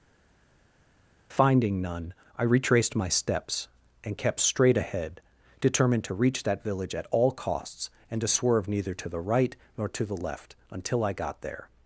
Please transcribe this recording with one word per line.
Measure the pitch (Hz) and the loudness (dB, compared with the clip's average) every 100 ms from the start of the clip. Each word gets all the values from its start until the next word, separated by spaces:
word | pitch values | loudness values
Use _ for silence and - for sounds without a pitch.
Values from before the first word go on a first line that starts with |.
| _ _ _ _ _ _ _ _ _ _ _ _ _ | _ _ _ _ _ _ _ _ _ _ _ _ _
Finding | - 135 131 110 95 | 4 6 6 4 0
none, | 90 85 82 - _ - | -2 -6 -8 -14 _ -4
I | |
retraced | 117 123 - 120 - | 4 4 6 4 4
my | 110 92 | -2 0
steps | - - 90 - - - _ _ _ | -2 0 -4 -4 -10 -10 _ _ _
and | 107 104 | -10 -2
kept | 120 - | -2 0
straight | - - 127 113 | -2 4 4 4
ahead, | 90 95 80 82 _ _ _ _ | 0 -6 -6 -10 _ _ _ _
determined | 135 - 127 117 | 0 2 2 2
to | - | -2
reach | 95 127 131 | 0 0 0
that | 107 101 | -4 -4
village | 110 95 92 | -4 -4 -4
at | 82 - | -6 -2
all | 117 127 | 2 2
costs | - - 76 - - - _ _ | 0 -4 -4 -6 -12 -14 _ _
and | 113 | -4
to | 110 | -2
swerve | - 123 113 95 | 0 2 2 2
neither | 104 95 | -4 -4
to | 90 85 | -6 -8
the | 85 | -6
right | 92 120 123 - _ - | 0 2 2 -4 _ -8
nor | 104 | -6
to | - | -4
the | 107 95 | -4 -4
left | 85 71 - - _ | -6 -8 -12 -20 _
until | 95 - 123 | -10 -4 -2
I | 104 | 0
got | 92 78 - | -2 -6 -6
there. | 71 - - _ | -10 -10 -16 _